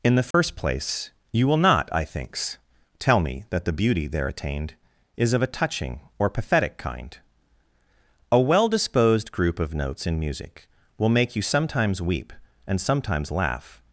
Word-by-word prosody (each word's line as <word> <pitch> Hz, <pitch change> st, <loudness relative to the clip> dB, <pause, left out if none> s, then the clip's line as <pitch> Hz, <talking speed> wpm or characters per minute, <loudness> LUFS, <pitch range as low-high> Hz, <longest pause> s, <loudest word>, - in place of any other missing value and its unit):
In 120 Hz, +1 st, +5 dB
the 125 Hz, -, +4 dB
first 170 Hz, +7 st, +2 dB
place 65 Hz, +2 st, -3 dB, 0.2 s
you 120 Hz, +3 st, +3 dB
will 155 Hz, +2 st, +4 dB
not, 190 Hz, +4 st, +5 dB
I 80 Hz, -1 st, 0 dB
thinks, -, -, -6 dB, 0.4 s
tell -, -, +5 dB
me 70 Hz, +2 st, -4 dB
that 90 Hz, -1 st, -2 dB
the -, -, 0 dB
beauty 85 Hz, -2 st, 0 dB
there 75 Hz, -3 st, -3 dB
attained 75 Hz, +3 st, -7 dB, 0.4 s
is 120 Hz, +1 st, +2 dB
of 125 Hz, -, +3 dB
a 130 Hz, -, +3 dB
touching 60 Hz, -, -3 dB, 0.2 s
or -, -, +2 dB
pathetic -, -, +1 dB
kind. 65 Hz, -1 st, -10 dB, 1.1 s
A 120 Hz, -, +7 dB
well 175 Hz, -, +5 dB
disposed 115 Hz, -, +3 dB
group 85 Hz, -1 st, 0 dB
of 80 Hz, -2 st, -3 dB
notes 70 Hz, +2 st, -5 dB
in 80 Hz, -1 st, -1 dB
music 75 Hz, -4 st, -8 dB, 0.3 s
will 110 Hz, +1 st, +2 dB
make 120 Hz, +1 st, +3 dB
you 105 Hz, -, -1 dB
sometimes 110 Hz, -, 0 dB
weep 85 Hz, 0 st, -3 dB, 0.3 s
and 95 Hz, -, -1 dB
sometimes 95 Hz, -, -1 dB
laugh. -, -, -4 dB
95 Hz, 170 wpm, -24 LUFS, 75-125 Hz, 1.1 s, A